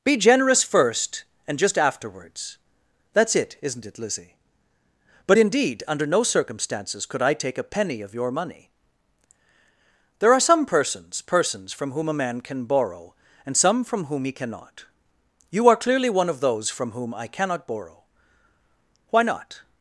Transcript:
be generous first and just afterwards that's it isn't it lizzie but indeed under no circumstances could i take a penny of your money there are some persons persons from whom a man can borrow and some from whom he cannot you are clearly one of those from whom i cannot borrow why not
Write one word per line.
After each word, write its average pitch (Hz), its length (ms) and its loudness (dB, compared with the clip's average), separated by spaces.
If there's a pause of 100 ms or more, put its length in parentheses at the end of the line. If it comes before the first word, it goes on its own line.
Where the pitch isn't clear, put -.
be 285 140 2
generous 254 460 6
first - 640 0 (200)
and 147 140 -6
just 190 180 2
afterwards 101 800 -4 (540)
that's 220 240 2
it 139 260 -2
isn't 123 240 -8
it 98 120 -16
lizzie 98 380 -10 (880)
but 202 120 6
indeed 214 520 2
under 151 180 -2
no 180 180 2
circumstances 113 840 -4
could 127 160 -4
i 139 100 2
take 131 240 -6
a 127 60 -6
penny 170 400 -4
of 101 100 -14
your 123 180 -4
money 135 380 -10 (1500)
there 226 140 6
are 262 60 6
some 320 260 4
persons 98 580 -2
persons 113 500 -2
from 139 200 -8
whom 156 160 -4
a 151 100 -4
man 123 220 -4
can 131 240 -8
borrow 101 500 -2 (280)
and 135 140 -6
some 233 260 2
from 208 220 -4
whom 135 200 -4
he 135 80 -4
cannot 113 520 -12 (640)
you 220 180 2
are 226 100 8
clearly 254 340 0
one 180 180 0
of 139 120 -6
those 113 280 0
from 123 220 -6
whom 117 240 -8
i 113 120 -10
cannot 185 400 -6
borrow 92 380 -10 (1040)
why 226 140 4
not - 380 -6 (200)